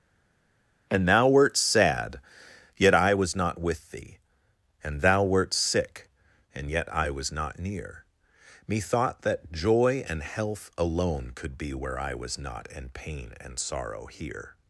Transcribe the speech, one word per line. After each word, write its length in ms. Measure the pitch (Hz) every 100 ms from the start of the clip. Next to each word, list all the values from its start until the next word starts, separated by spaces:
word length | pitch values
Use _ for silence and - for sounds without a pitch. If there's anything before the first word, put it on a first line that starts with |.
| _ _ _ _ _ _ _ _ _
And 160 | 98 90
thou 220 | 107 127
wert 280 | 139 139 -
sad 640 | - 113 90 64 55 - _ - - - _ _
yet 180 | 95
I 180 | 90 95
was 200 | 101 92
not 240 | 95 87 85
with 300 | 85 82 -
thee; 280 | - - - _ _ _ _ _ _
And 180 | 78 73
thou 220 | 92 98
wert 300 | 98 95 92
sick, 560 | - - 117 - - - _ _ _ _
and 160 | - 71
yet 240 | 80 -
I 180 | - 85
was 220 | 69 -
not 260 | 78 73 -
near; 460 | 92 101 - - _ _ _ _ - - -
Methought 540 | 107 101 120 127 -
that 300 | 107 95 -
Joy 520 | 80 98 113 123 135 -
and 140 | 80
Health 480 | 71 - 107 104 - -
alone 560 | 85 82 90 71 62
could 220 | 62 80 65
be 160 | 73
Where 240 | 65 65 64
I 160 | 69
was 240 | 60 62 -
not 300 | 69 57 -
and 220 | - 64
pain 400 | - - 73 57 -
and 180 | 65 64
sorrow 480 | - 69 58 53 -
here! 500 | - 78 52 - _